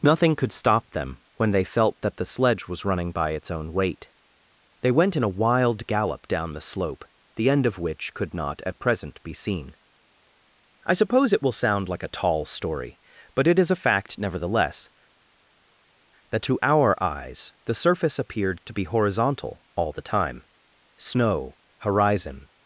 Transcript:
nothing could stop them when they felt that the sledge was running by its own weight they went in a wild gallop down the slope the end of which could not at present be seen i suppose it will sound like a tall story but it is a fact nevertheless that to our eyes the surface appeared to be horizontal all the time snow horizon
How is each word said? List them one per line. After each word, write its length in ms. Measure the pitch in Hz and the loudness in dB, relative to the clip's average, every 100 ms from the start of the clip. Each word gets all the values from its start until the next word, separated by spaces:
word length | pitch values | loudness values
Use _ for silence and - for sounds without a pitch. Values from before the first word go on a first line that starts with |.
nothing 320 | 147 160 165 | 4 4 4
could 160 | 151 123 | 2 0
stop 380 | - 117 110 _ | 0 2 2 _
them 300 | - 67 67 _ | -6 -6 -10 _
when 160 | _ 110 | _ 2
they 120 | 98 | 2
felt 380 | 92 - 110 - | 2 2 2 2
that 160 | 104 - | -6 -4
the 80 | |
sledge 420 | 92 - 127 107 - | -6 2 2 2 -4
was 180 | 87 | -4
running 260 | 101 90 87 | -2 -2 -2
by 200 | 85 80 | -2 -2
its 200 | 78 - | -2 -4
own 200 | 82 78 | -6 -2
weight 380 | 87 95 - - _ _ _ _ _ _ _ | 0 0 -2 -16 _ _ _ _ _ _ _
they 80 | 127 | 2
went 260 | 127 190 | 4 2
in 60 | 170 | 2
a 160 | 110 92 | -2 0
wild 480 | 113 127 123 110 | 2 4 2 0
gallop 420 | - 107 104 71 - | -2 0 0 -4 -4
down 260 | 87 82 | -4 -4
the 140 | 76 - | -6 -6
slope 380 | 98 85 67 - _ _ | -2 -4 -6 -16 _ _
the 160 | - 117 | 0 2
end 160 | 143 120 | 4 2
of 100 | 92 | 0
which 380 | 85 78 - | -4 -4 -10
could 180 | - 87 | -6 -6
not 300 | 87 73 - | -4 -4 -4
at 140 | 92 - | -8 -4
present 420 | 123 113 78 - | -2 -2 -4 -12
be 120 | 82 | -12
seen 420 | 80 - 90 69 - _ _ _ _ _ _ _ _ _ _ - | -8 -4 -4 -6 -18 _ _ _ _ _ _ _ _ _ _ -2
i 60 | |
suppose 380 | 185 202 254 269 | 0 4 4 4
it 120 | 180 | 2
will 160 | 135 - | 2 2
sound 280 | 113 101 90 | 2 2 0
like 140 | 90 | -4
a 160 | 80 - | -6 -2
tall 280 | 90 78 | 0 0
story 540 | 73 - 85 76 62 - _ - - | -2 -6 -4 -4 -6 -12 _ -20 -6
but 100 | - | 2
it 140 | 143 175 | 4 4
is 100 | 170 | 2
a 120 | 185 | 2
fact 360 | 123 98 - - | 2 2 0 -6
nevertheless 720 | 101 82 85 110 76 - - _ _ _ _ _ _ _ _ _ _ _ _ _ _ | -4 -4 -2 0 0 -2 -10 _ _ _ _ _ _ _ _ _ _ _ _ _ _
that 120 | 110 | -4
to 160 | - 123 | 0 0
our 400 | 131 156 123 - | 4 4 4 2
eyes 520 | 90 71 64 - - _ - | -2 -4 -10 -12 -12 _ -6
the 80 | |
surface 440 | 113 170 180 160 - | 0 2 2 0 -2
appeared 420 | - 110 95 87 | -6 -2 -2 -4
to 80 | - | -8
be 100 | 104 | -6
horizontal 840 | 85 113 104 98 127 139 - - _ - | -2 0 0 2 0 -2 -8 -12 _ -4
all 160 | 80 | -4
the 340 | - - 104 80 | -6 -4 -2 -2
time 160 | 60 _ _ _ _ _ _ | -6 _ _ _ _ _ _
snow 600 | - 123 117 82 65 - _ _ | -4 0 0 0 -4 -14 _ _
horizon 680 | 107 101 101 104 76 67 69 _ | 0 4 4 2 -2 -10 -18 _